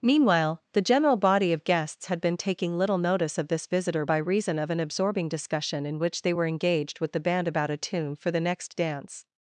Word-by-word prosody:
Meanwhile 175 Hz, -, +4 dB
the 205 Hz, -, +4 dB
general 260 Hz, +6 st, +5 dB
body 195 Hz, -3 st, +4 dB
of 160 Hz, -2 st, -3 dB
guests 165 Hz, -3 st, -1 dB
had 180 Hz, -2 st, -2 dB
been 175 Hz, 0 st, 0 dB
taking 180 Hz, -2 st, -2 dB
little 190 Hz, +2 st, +1 dB
notice 175 Hz, -3 st, 0 dB
of 160 Hz, -3 st, -3 dB
this 165 Hz, -1 st, -2 dB
visitor 175 Hz, -4 st, -1 dB
by 160 Hz, +1 st, +2 dB
reason 180 Hz, +2 st, 0 dB
of 155 Hz, +2 st, -3 dB
an 170 Hz, -, -1 dB
absorbing 185 Hz, +4 st, -1 dB
discussion 155 Hz, -1 st, -3 dB
in 150 Hz, +1 st, -5 dB
which 170 Hz, +1 st, -1 dB
they 180 Hz, -, +1 dB
were 170 Hz, -1 st, 0 dB
engaged 160 Hz, -2 st, -1 dB
with 160 Hz, -1 st, -3 dB
the 165 Hz, -, 0 dB
band 175 Hz, +2 st, 0 dB
about 150 Hz, -2 st, -1 dB
a -, -, -2 dB
tune 155 Hz, -3 st, -4 dB
for 165 Hz, +4 st, -3 dB
the 170 Hz, -1 st, 0 dB
next 175 Hz, +1 st, -3 dB
dance. 155 Hz, -5 st, -5 dB
170 Hz, 220 wpm, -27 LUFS, 155-185 Hz, -, general